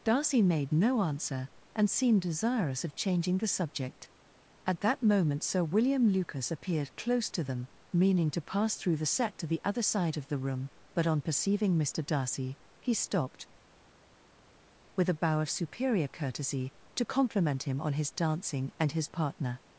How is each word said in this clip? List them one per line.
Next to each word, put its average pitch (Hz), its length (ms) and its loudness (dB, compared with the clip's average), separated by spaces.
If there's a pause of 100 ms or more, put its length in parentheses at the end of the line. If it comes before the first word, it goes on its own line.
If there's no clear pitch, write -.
Darcy 254 380 2
made 160 320 4
no 220 300 4
answer, 143 500 -4 (240)
and 208 140 2
seemed 233 320 2
desirous 175 640 -2
of 151 100 -8
changing 180 440 0
the 208 100 -2
subject. - 600 -6 (560)
At 180 140 0
that 254 240 0
moment 185 400 4
Sir 180 220 0
William 233 420 2
Lucas 185 440 0
appeared 156 440 -2
close 240 360 -2
to 165 120 -2
them, 123 240 -4 (240)
meaning 175 400 4
to 170 100 -2
pass 214 360 -2
through 170 180 0
the 151 100 -4
set - 340 -2
to 160 80 -6
the 156 180 0
other 208 180 -2
side 175 320 0
of 143 140 -6
the 147 80 -2
room; 135 320 -4 (240)
but, 165 120 0
on 160 160 2
perceiving 190 560 2
Mister 156 240 0
Darcy, 135 560 -4 (220)
he 247 140 -2
stopped, - 560 -2 (1500)
with 175 120 2
a 180 60 2
bow 156 240 0
of 156 120 -2
superior 196 580 -2
courtesy, 135 640 -4 (240)
to 240 100 0
compliment 175 560 2
him 135 180 0
on 156 120 0
his 147 180 0
dancing 156 680 -2
and 151 140 0
his 156 160 -2
partner. 135 540 -4 (200)